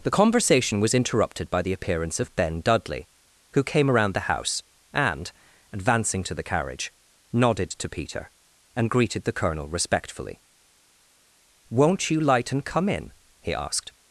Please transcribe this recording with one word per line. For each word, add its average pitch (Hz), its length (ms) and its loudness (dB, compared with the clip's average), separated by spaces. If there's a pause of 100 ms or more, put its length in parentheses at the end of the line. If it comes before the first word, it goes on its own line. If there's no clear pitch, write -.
The 131 80 0
conversation 190 680 4
was 110 160 2
interrupted 113 560 0
by 90 100 0
the 92 120 -2
appearance 82 480 -2
of - 160 -6
Ben 82 240 -2
Dudley, 101 460 -2 (460)
who 139 100 4
came 139 280 2
around 107 220 4
the 98 180 -2
house, - 320 -4 (300)
and, 92 380 -2 (420)
advancing 101 500 0
to 87 120 -6
the 80 120 -8
carriage, 67 460 -6 (400)
nodded 117 360 2
to - 200 -10
Peter, - 420 -10 (440)
and 113 160 0
greeted 120 340 0
the 113 80 -2
colonel 78 360 -2
respectfully. 76 720 -4 (1300)
"Won't 151 400 4
you 156 100 0
'light 131 320 2
and 135 120 -2
come 185 260 -2
in?" 73 240 -6 (260)
he 82 140 -4
asked. - 380 -6 (180)